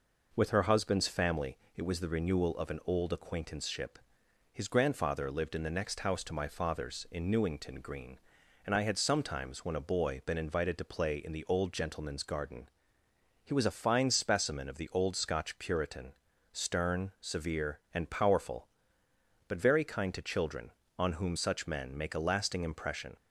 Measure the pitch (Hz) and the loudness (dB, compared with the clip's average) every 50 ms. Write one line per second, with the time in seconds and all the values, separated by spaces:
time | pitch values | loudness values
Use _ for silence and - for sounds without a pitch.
0 | _ _ _ _ _ _ - - 101 - - 104 95 107 110 110 - - 101 95 | _ _ _ _ _ _ 0 0 2 4 4 4 6 6 4 4 4 2 2 2
1 | 87 - - - 90 87 85 76 71 65 - _ _ _ _ - 87 90 92 85 | 2 0 0 2 2 2 2 0 -2 -4 -6 _ _ _ _ -4 -2 -2 -2 -2
2 | 90 82 80 80 82 87 95 90 87 85 80 - 82 - 80 76 - - 90 87 | 0 0 0 0 2 4 4 4 4 2 2 -2 -4 -4 -4 -4 0 0 2 2
3 | 87 85 85 80 - - - 101 95 - - 73 - - - - 67 - _ - | 2 0 -2 -6 -4 -6 -6 -6 -6 -6 -8 -6 -6 -6 -4 -6 -6 -8 _ -20
4 | - _ _ _ _ _ _ _ _ _ _ - 101 - - 123 131 147 135 - | -20 _ _ _ _ _ _ _ _ _ _ -8 -8 2 4 4 4 4 2 2
5 | - 73 71 73 69 67 69 78 80 - - 80 80 78 82 92 101 - - - | 0 0 0 0 -2 -2 0 -2 -2 0 -2 -2 -2 0 -2 -2 -2 -4 -6 -2
6 | - 101 92 85 - - 82 76 73 73 - - 90 82 76 - 64 62 - - | 0 0 0 0 -2 -6 -4 -4 -4 -4 -4 -2 0 0 0 -2 -4 -6 -8 -10
7 | - - - 85 85 92 107 113 107 90 76 69 - - 65 65 - - - 69 | -10 -8 -6 -4 -2 0 2 2 2 0 -2 -6 -10 -12 -12 -12 -10 -8 -10 -8
8 | 62 64 65 - _ - - - _ _ _ _ _ - 101 101 104 110 101 - | -10 -12 -16 -18 _ -20 -20 -20 _ _ _ _ _ 0 0 2 2 2 0 0
9 | - - 139 151 139 - - 67 65 65 67 - - 87 80 76 73 - 92 90 | 2 2 2 2 0 -2 -4 -6 -6 -6 -10 -6 -4 -2 -2 -2 -2 0 2 2
10 | 82 69 67 67 - - 82 82 80 78 - 87 87 90 85 - - _ - - | 2 2 0 -2 -4 -2 -2 -2 -2 0 0 0 0 0 -2 -4 -6 _ -2 -2
11 | 85 78 73 73 - 82 78 78 - - 92 92 98 92 - - - 80 - - | 0 0 0 -2 -4 -6 -6 -6 0 2 2 2 2 0 -2 -4 -4 -4 -4 -6
12 | 76 76 71 71 - - 82 76 73 - 62 62 - - _ _ _ _ _ _ | -6 -6 -6 -6 -6 -4 -4 -4 -4 -6 -8 -14 -14 -16 _ _ _ _ _ _
13 | _ _ _ _ _ _ _ _ _ - 147 139 110 104 - - - 113 117 123 | _ _ _ _ _ _ _ _ _ 0 0 2 2 2 0 0 2 4 4 4
14 | 131 131 - - - - 107 98 - - 76 69 67 69 71 - 82 - - 95 | 4 4 2 2 4 4 2 2 2 -2 -4 -4 -6 -8 -6 -6 -8 -2 2 2
15 | 92 95 87 - - - 87 78 78 - - _ - - 90 80 76 - - - | 2 2 2 -2 -2 0 0 0 0 -4 -10 _ -2 0 0 0 0 -2 -6 -12
16 | 64 65 - _ _ _ _ _ _ _ _ - - - - 90 87 87 90 90 | -12 -14 -16 _ _ _ _ _ _ _ _ -6 -2 0 2 2 4 4 2 0
17 | 95 98 - _ - - - 87 78 85 80 78 76 73 76 - _ _ - 85 | -2 -4 -8 _ -10 -4 -4 -2 -2 0 0 0 0 -2 -4 -8 _ _ -4 -4
18 | 82 - - - 104 101 98 85 - - 62 58 - _ _ _ _ _ _ _ | -4 -2 0 4 6 6 6 6 4 -2 -10 -10 -10 _ _ _ _ _ _ _
19 | _ _ _ _ _ _ _ _ _ _ 104 87 98 123 143 160 - - - 113 | _ _ _ _ _ _ _ _ _ _ -4 4 6 6 6 6 2 0 -2 0
20 | 98 95 90 - - - - 101 85 78 76 64 57 - _ _ _ _ _ - | 0 0 -2 -4 -6 -2 0 2 0 0 -2 -8 -10 -12 _ _ _ _ _ 0
21 | 90 90 85 80 95 87 85 - - 101 92 - - - 78 71 65 64 67 71 | 0 0 2 0 0 0 0 0 0 0 0 -2 -2 -4 -4 -4 -4 -6 -4 -4
22 | 78 80 - 80 80 87 92 101 101 - - 90 85 82 78 - - 76 73 - | -4 -2 -2 0 2 2 2 2 0 -2 -2 -2 -2 -2 -4 -4 -4 -6 -4 -4
23 | - 64 - _ _ _ | -10 -12 -14 _ _ _